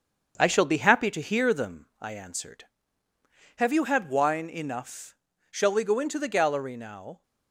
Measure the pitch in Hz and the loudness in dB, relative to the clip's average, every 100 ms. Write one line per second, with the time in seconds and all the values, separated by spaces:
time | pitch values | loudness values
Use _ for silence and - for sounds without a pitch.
0 | _ _ _ - 165 202 151 151 170 240 | _ _ _ 2 4 4 2 2 4 4
1 | 220 165 143 220 254 147 104 82 - _ | 2 -6 -4 0 0 0 -4 -8 -20 _
2 | 107 107 92 87 - - - _ _ _ | -12 -12 -10 -10 -10 -18 -20 _ _ _
3 | _ _ _ _ - - 240 302 262 269 | _ _ _ _ -20 -2 2 2 2 0
4 | 165 135 147 156 165 165 147 123 127 - | 2 2 4 2 -4 -8 -6 -6 -8 -16
5 | - _ _ _ _ - 202 208 202 220 | -18 _ _ _ _ 0 2 2 2 0
6 | 294 302 285 202 156 143 135 123 110 101 | 0 -4 -2 2 2 2 -4 -10 -12 -14
7 | 98 180 _ _ _ | -16 -18 _ _ _